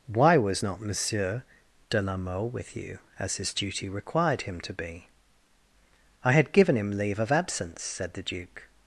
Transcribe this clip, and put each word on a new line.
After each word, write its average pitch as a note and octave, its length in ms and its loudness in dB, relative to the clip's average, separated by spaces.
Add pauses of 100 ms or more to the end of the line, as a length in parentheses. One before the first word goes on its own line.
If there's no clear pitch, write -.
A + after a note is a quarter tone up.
"Why C3+ 280 6
was G2+ 300 2
not F#2+ 160 -4
Monsieur G#2 640 -2 (460)
de G#2+ 120 2
la G2 140 -2
Mole F#2 340 -4
with A2+ 240 -8
you F#2+ 260 -10 (200)
as G2 160 -4
his - 180 -6
duty G2 360 -4
required C3 540 -2
him F2 180 -8
to - 120 -10
be?" F2 380 -10 (1120)
"I B2+ 100 4
had D3 180 4
given F#3 260 6
him G2+ 140 0
leave G2+ 260 0
of A2+ 140 0
absence," C#3+ 500 -2
said - 320 -8
the G2 80 -10
duke. - 460 -10 (180)